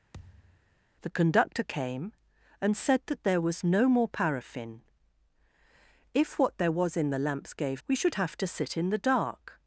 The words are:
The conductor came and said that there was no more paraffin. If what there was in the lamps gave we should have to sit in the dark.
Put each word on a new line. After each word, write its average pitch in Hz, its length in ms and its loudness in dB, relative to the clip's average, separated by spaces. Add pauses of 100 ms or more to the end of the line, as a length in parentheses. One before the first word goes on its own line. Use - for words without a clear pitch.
(1000)
The - 80 -6
conductor 175 540 2
came 131 480 -6 (480)
and 208 160 2
said 262 300 2
that - 180 -6
there 185 160 2
was 170 240 -2
no 190 240 4
more 240 200 4
paraffin. 123 760 -4 (1300)
If - 240 0
what - 200 2
there 170 160 2
was 175 240 0
in 151 120 2
the 135 100 0
lamps 143 340 -4
gave 135 320 -4
we 269 100 0
should - 200 0
have 180 220 -2
to 185 80 -2
sit - 300 -6
in 180 140 0
the 208 100 -2
dark. 196 640 -2